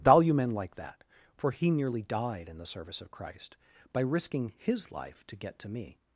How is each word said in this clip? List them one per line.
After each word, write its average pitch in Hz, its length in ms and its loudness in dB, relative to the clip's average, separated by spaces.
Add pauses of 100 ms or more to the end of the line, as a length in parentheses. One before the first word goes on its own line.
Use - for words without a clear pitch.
Value 160 300 10
men 131 160 2
like 101 280 -6
that, - 260 -14 (340)
for 139 140 0
he 170 180 0
nearly 135 320 0
died 107 480 -4
in 80 80 -14
the 85 80 -12
service 87 360 -8
of - 100 -16
Christ - 440 -14 (380)
by 127 80 0
risking 131 560 -2
his 226 340 -4
life 67 360 -12
to - 80 -12
get 98 240 -12
to 104 100 -10
me." 107 300 -10 (160)